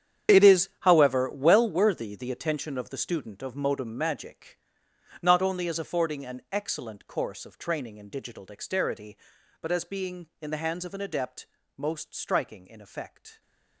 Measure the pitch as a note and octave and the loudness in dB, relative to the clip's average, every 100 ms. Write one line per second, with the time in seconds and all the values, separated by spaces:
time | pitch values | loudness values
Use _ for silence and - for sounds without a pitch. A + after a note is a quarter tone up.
0 | _ _ - G3 G3 F#3 - _ F#3 E3 | _ _ 6 10 10 8 2 _ 6 8
1 | C#3+ B2+ B2+ C3 C#3+ G#3 A#3 E3 G#3+ E3 | 6 4 -2 2 6 6 4 2 2 0
2 | A2 G2+ B2+ B2 D#3+ D3+ D#3 C3 A#2+ B2 | -8 -8 -8 -4 -4 -4 -4 -6 -6 -8
3 | - E3+ A#2 G2 C3+ B2 C#3+ C#3 A#2 A#2 | -4 -4 -4 -10 -8 -2 -2 0 -4 -4
4 | D#3+ C#3+ E2+ - - _ _ _ _ _ | -4 -4 -10 -16 -20 _ _ _ _ _
5 | _ - F3 F3+ F#3+ F#3 F3 E3 D#3 F3 | _ -4 2 4 4 0 -2 -4 -2 0
6 | E3 C#3+ C3 B2+ _ G3+ - - A#2+ G#2 | 0 -2 -6 -10 _ -6 -4 -8 -8 -12
7 | - - A#2+ G2 A2 _ - D#3+ A#2+ G#2 | -8 -4 -4 -6 -16 _ -6 -4 -6 -12
8 | G#2 C#3 A#2+ G#2+ G2 G#2 - F#3+ D3+ G#2 | -10 -10 -10 -14 -16 -14 -4 -2 -2 -4
9 | G#2+ - - _ _ _ D#3+ F3 - G3 | -10 -18 -20 _ _ _ -4 -4 -4 -6
10 | F#3 F3+ F3 _ D3+ D3+ D#3+ F3 F3 F#3+ | -6 -8 -14 _ -8 -4 -4 -4 -8 -8
11 | G3 D3+ B2+ - - _ _ - D3 D#3+ | -4 -4 -4 -8 -20 _ _ -6 -6 -6
12 | - - - F3+ C3 G2 F2+ A2 G#2 - | -10 -12 -2 -2 -2 -14 -18 -20 -14 -12
13 | A2 _ - - _ _ _ _ | -12 _ -20 -20 _ _ _ _